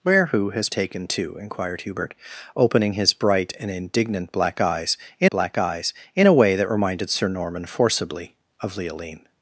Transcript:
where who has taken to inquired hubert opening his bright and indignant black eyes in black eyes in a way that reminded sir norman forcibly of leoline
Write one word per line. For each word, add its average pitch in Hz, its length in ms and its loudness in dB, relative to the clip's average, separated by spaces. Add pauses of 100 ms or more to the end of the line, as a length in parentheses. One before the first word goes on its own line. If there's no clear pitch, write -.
where 185 240 4
who 101 220 0
has 104 220 -2
taken 92 380 -4
to - 280 -4
inquired 90 440 -8
hubert 90 340 -6 (400)
opening 110 380 4
his 98 200 0
bright 98 460 2
and 104 100 -6
indignant 92 640 -2
black 90 300 -2
eyes 82 360 0 (220)
in 180 120 2
black 92 300 -2
eyes 85 360 -4 (220)
in 196 120 4
a 190 80 8
way 104 220 6
that 101 140 0
reminded 98 400 -2
sir - 180 -2
norman 87 380 -4
forcibly 85 680 0 (260)
of 98 140 -6
leoline 80 520 -10 (140)